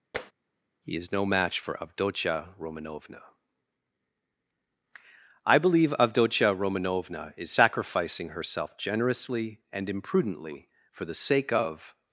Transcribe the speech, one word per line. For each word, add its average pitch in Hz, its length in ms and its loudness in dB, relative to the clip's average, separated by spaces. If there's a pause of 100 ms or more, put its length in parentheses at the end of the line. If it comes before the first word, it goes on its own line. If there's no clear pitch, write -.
(840)
He - 140 -6
is 90 160 -6
no 98 120 0
match 95 340 2
for - 220 -8
Avdotya 87 760 -2
Romanovna. 78 640 -12 (2250)
I 131 120 6
believe 160 400 4
Avdotya 113 560 4
Romanovna 92 840 -2
is 87 140 -6
sacrificing 90 840 2
herself 80 480 -4
generously 113 800 -2 (100)
and 98 180 -6
imprudently 98 800 -2 (220)
for - 140 -10
the 82 100 -6
sake 139 360 0
of... 113 440 -4 (180)